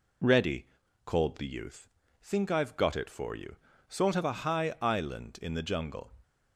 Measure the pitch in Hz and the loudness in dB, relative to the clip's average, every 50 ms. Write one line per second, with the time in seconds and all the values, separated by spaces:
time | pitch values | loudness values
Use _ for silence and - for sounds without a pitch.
0 | _ _ _ _ - 123 127 123 98 82 69 64 - _ _ _ _ _ _ _ | _ _ _ _ 6 6 8 8 6 2 -4 -4 -8 _ _ _ _ _ _ _
1 | _ - - 85 80 73 - - 71 67 65 58 52 50 - - - _ _ _ | _ 0 2 2 2 2 0 -6 -8 -6 -6 -8 -10 -10 -14 -18 -20 _ _ _
2 | _ _ _ _ _ - - 202 202 - 175 156 147 117 - - 101 82 76 73 | _ _ _ _ _ -2 0 0 0 2 2 0 0 -2 0 2 2 2 2 -2
3 | - - - - 69 58 55 55 50 50 - _ _ _ _ _ _ _ - - | -6 -6 -8 -8 -6 -6 -6 -8 -10 -14 -16 _ _ _ _ _ _ _ 0 2
4 | 180 196 180 180 170 147 117 - - 156 165 165 160 160 - - 117 117 113 101 | 2 2 2 2 -2 -2 -4 -2 -2 -2 0 0 -2 -2 -4 0 0 2 2 2
5 | 80 71 62 57 60 57 - - - 85 80 82 80 85 98 82 80 76 - - | 0 -2 -6 -8 -10 -12 -12 -8 -6 -4 -4 -4 -2 -2 -2 -2 -2 -4 -8 -10
6 | - - - - _ _ _ _ _ _ _ | -12 -14 -20 -20 _ _ _ _ _ _ _